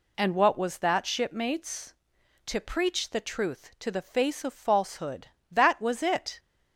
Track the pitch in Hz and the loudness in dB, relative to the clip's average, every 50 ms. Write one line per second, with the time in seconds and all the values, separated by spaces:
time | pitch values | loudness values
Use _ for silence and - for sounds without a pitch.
0 | _ _ _ - 202 190 175 185 202 208 - - 185 180 - - - 170 170 190 | _ _ _ 0 0 2 4 4 4 4 4 2 -4 -4 -2 -2 0 2 2 2
1 | - - - - 240 - - 220 233 240 294 330 - - - - - - _ _ | 0 -2 -4 -2 -4 -4 -4 -4 -4 -4 -4 -4 -6 -10 -12 -12 -14 -16 _ _
2 | _ _ _ _ _ _ _ _ _ - - 208 - - - 320 359 359 359 - | _ _ _ _ _ _ _ _ _ -6 -6 -6 -6 -4 -2 0 0 0 0 -2
3 | - - - 220 - - - - 214 170 131 - - - - _ - 233 185 190 | -6 -4 -6 -6 -6 -4 -4 -2 -2 -2 -4 -8 -14 -20 -20 _ -8 -6 -6 -6
4 | - - - 254 254 285 285 - - 269 - - - - 208 202 190 - - - | -8 -2 0 0 0 0 -2 -4 -8 -8 -8 -4 2 4 4 4 2 -2 -8 -8
5 | 170 143 127 90 - - _ _ _ _ 175 220 254 320 311 - 214 233 247 - | -8 -8 -8 -10 -14 -20 _ _ _ _ 2 6 6 6 4 2 -2 -4 -2 0
6 | 294 349 370 - - - - - _ _ _ _ _ _ _ | 0 0 0 0 -2 -8 -14 -14 _ _ _ _ _ _ _